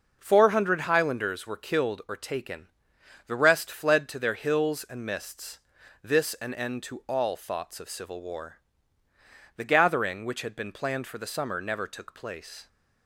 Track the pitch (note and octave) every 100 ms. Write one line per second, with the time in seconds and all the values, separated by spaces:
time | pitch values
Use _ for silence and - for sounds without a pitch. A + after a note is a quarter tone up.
0 | _ _ - G3+ A3 G#3+ F#3+ F3 D#3 E3+
1 | D#3+ B2 G2+ F#2 - G#2 - D#3+ B2 G2+
2 | - G2+ - C3+ - E2 D#2 _ _ _
3 | - - - A#2+ D3+ E3 - - D3+ D3+
4 | C#3+ C3+ A#2+ G#2+ D3 D3+ D#3 D3 - B2
5 | A2+ F#2 - - - - _ _ - _
6 | G#2 D3+ - - A#2+ B2 B2 B2 - B2+
7 | - C3 A#2 F2 - F2 E2+ - F2 -
8 | F2+ F2+ F2 E2+ D#2+ - _ _ _ _
9 | _ _ _ - - - A#2 D3+ F3 D3+
10 | G2+ F#2 A2+ A#2+ A#2 - G#2 - C3+ C3+
11 | B2+ A2 G#2+ - C3+ F2+ G2 G#2+ F#2+ -
12 | - - - E2+ - - - _ _ _